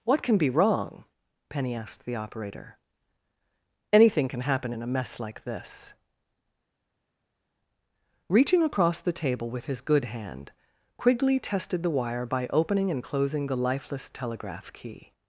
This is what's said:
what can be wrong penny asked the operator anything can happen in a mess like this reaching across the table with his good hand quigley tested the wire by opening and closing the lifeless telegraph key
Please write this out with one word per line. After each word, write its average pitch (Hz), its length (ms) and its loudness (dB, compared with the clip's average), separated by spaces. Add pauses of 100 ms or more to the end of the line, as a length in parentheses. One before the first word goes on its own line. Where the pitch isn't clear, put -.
what 277 200 2
can 139 140 4
be 143 120 4
wrong 143 560 2 (440)
penny 127 260 -2
asked 113 320 -8
the 120 100 -4
operator 107 640 -8 (1120)
anything 208 360 6
can 123 140 -6
happen 131 300 -2
in 117 120 -6
a 120 60 -6
mess 127 320 -4
like 107 240 -8
this - 500 -10 (2250)
reaching 277 340 6
across 170 360 2
the 170 140 -2
table 120 380 -2
with 120 160 -6
his 131 140 -4
good 143 240 2
hand 101 480 -10 (440)
quigley 262 420 2
tested 185 440 -2
the 170 80 0
wire 123 340 -2
by 127 220 -2
opening 196 440 0
and 131 120 -2
closing 139 460 -2
the 131 100 -2
lifeless 131 520 -2
telegraph 104 640 -8
key - 420 -16 (160)